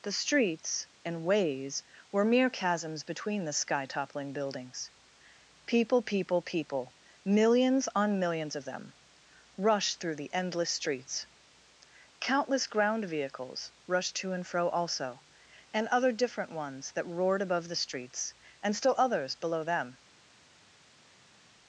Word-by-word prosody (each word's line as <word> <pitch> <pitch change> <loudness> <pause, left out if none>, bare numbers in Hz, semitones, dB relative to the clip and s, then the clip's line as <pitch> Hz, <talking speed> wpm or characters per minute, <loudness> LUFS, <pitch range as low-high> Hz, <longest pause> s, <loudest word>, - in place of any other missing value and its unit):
The 205 -2 -1
streets 225 - +2 0.2
and 170 -1 -5
ways 150 -8 +1 0.3
were 200 0 +3
mere 250 +3 +6
chasms 170 - -2
between 200 +4 -4
the 150 - -4
sky 140 -1 +1
toppling 140 0 -5
buildings! 135 -2 -6 0.8
People 235 +1 +4
people 185 -5 0
people 140 -7 -4 0.3
millions 240 +6 +6
on 205 0 +3
millions 165 -5 -1
of 145 -2 -7
them 130 - -11 0.6
rushed 205 0 +3
through 165 -3 -3
the 145 -2 -9
endless 175 -2 -1
streets. 135 0 -2 0.9
Countless 270 0 +2
ground 215 0 +2
vehicles 135 -7 -6
rushed 180 0 0
to 190 - -4
and 180 0 -4
fro 175 -1 +1
also, 140 -7 -2 0.5
and 215 +1 +2
other 250 +1 +4
different 225 -4 -1
ones 140 -4 -7
that - - -3
roared 185 +3 +1
above 175 -3 -1
the 170 - -6
streets 130 -5 -3 0.3
and 205 +1 +1
still 255 +4 +4
others 230 - +2
below 165 -1 -2
them! 145 -7 -2
175 Hz, 130 wpm, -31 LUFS, 145-210 Hz, 0.9 s, mere